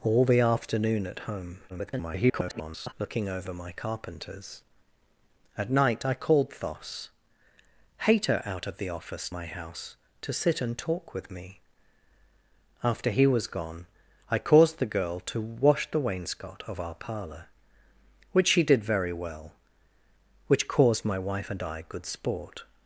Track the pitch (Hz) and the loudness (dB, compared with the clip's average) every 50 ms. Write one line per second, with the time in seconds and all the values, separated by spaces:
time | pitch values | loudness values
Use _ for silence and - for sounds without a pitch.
0 | - 113 110 123 131 120 123 120 120 117 117 113 - - - 110 107 110 113 107 | 2 4 4 4 6 6 6 6 6 4 4 2 0 -2 -2 0 2 2 0 0
1 | 95 90 - - - - 107 98 90 87 90 92 - - 95 87 87 - - - | -2 -4 -8 -8 -8 -8 -6 -6 -8 -10 -12 -14 -14 -14 -8 -8 -6 -6 -6 -6
2 | 85 82 80 90 98 92 - - 92 90 - - 80 80 80 - - - - - | -4 -4 -2 2 2 2 2 0 -4 -4 -4 -8 -8 -8 -10 -10 -10 -10 -6 -6
3 | 107 - - 120 104 98 95 92 92 95 90 90 87 87 87 - - 110 110 107 | -8 -4 -2 -4 -2 -2 -4 -4 -4 -6 -8 -8 -8 -10 -10 -6 -4 -4 -4 -4
4 | - - 85 85 - - 95 98 98 - - - _ _ _ _ _ _ _ _ | -6 -10 -10 -12 -12 -12 -12 -12 -12 -14 -16 -18 _ _ _ _ _ _ _ _
5 | _ _ _ _ _ _ _ _ _ _ _ - 104 110 131 139 139 127 113 - | _ _ _ _ _ _ _ _ _ _ _ -6 -4 0 2 2 4 2 2 0
6 | - 135 123 - - - 160 143 135 - - - - 80 78 - - - - - | -2 -2 -2 -2 2 4 4 4 4 0 -4 -8 -8 -8 -8 -8 -12 -14 -12 -14
7 | - - _ _ _ _ _ _ _ _ _ - _ _ _ _ - _ _ _ | -14 -16 _ _ _ _ _ _ _ _ _ -20 _ _ _ _ -20 _ _ _
8 | - - 226 214 - - 117 90 - 104 95 90 - 101 87 - 101 90 85 85 | 2 4 4 4 4 0 0 0 -2 -6 -6 -6 -6 -8 -6 -6 -6 -6 -6 -8
9 | - - 92 85 - - 90 87 85 85 - 87 82 82 82 - - - - _ | -8 -10 -10 -10 -8 -8 -8 -8 -8 -8 -8 -10 -10 -10 -10 -12 -14 -14 -16 _
10 | _ _ _ _ - - 120 - - 175 160 - 131 117 120 - - 160 165 180 | _ _ _ _ -8 -6 -6 0 0 0 0 0 -2 -4 -4 -4 -2 -4 -4 -4
11 | - - - 95 - - 95 90 90 92 92 - _ _ _ _ _ _ _ _ | -4 -8 -8 -8 -8 -6 -12 -12 -12 -14 -16 -20 _ _ _ _ _ _ _ _
12 | _ _ _ _ - _ _ _ _ _ _ _ _ _ _ _ - 120 113 - | _ _ _ _ -20 _ _ _ _ _ _ _ _ _ _ _ -2 -2 -2 0
13 | - 120 98 117 135 139 131 117 104 - - 92 82 82 82 82 87 - _ _ | -2 0 4 6 6 6 6 2 0 -2 -6 -6 -6 -6 -8 -12 -14 -16 _ _
14 | _ _ _ _ _ - 113 107 - - 151 156 165 160 - - 123 107 - 101 | _ _ _ _ _ -2 -2 -2 4 8 10 10 10 8 4 -2 -4 0 0 0
15 | 92 85 87 90 - - - 113 110 113 113 113 127 147 143 - - - - 156 | 0 0 -4 -6 -8 -6 -4 -4 -4 -4 -4 4 4 4 4 4 -2 -2 -2 0
16 | 135 113 95 92 87 - - _ - 90 - - - - 98 87 85 85 82 - | 0 0 -2 -2 -4 -8 -8 _ -10 -14 -12 -12 -10 -8 -6 -6 -6 -6 -8 -10
17 | - - 113 107 95 80 78 85 90 - _ _ _ _ _ _ _ _ _ _ | -8 -6 -6 -6 -6 -8 -10 -14 -16 -20 _ _ _ _ _ _ _ _ _ _
18 | _ _ _ _ - _ - 185 180 - - 175 156 131 143 117 104 107 107 98 | _ _ _ _ -20 _ 0 2 4 4 4 4 6 6 6 4 6 0 0 2
19 | 90 87 87 85 87 85 78 78 78 80 - _ _ _ _ _ _ _ _ _ | 2 -2 -4 -4 -6 -8 -8 -10 -14 -16 -18 _ _ _ _ _ _ _ _ _
20 | _ _ _ _ _ _ _ _ _ - 143 - - - - - 139 120 113 - | _ _ _ _ _ _ _ _ _ 2 2 2 2 0 4 6 6 6 6 2
21 | - 110 98 95 92 98 98 98 95 - 104 90 92 82 78 80 80 - - 87 | 0 -2 -2 0 -2 -2 -2 -4 -4 -4 -6 -6 -4 -6 -6 -8 -8 -8 -10 -10
22 | - - - - - 127 104 87 82 - - - - _ _ _ _ | -8 -10 -12 -6 -4 -4 -4 -4 -6 -10 -14 -18 -18 _ _ _ _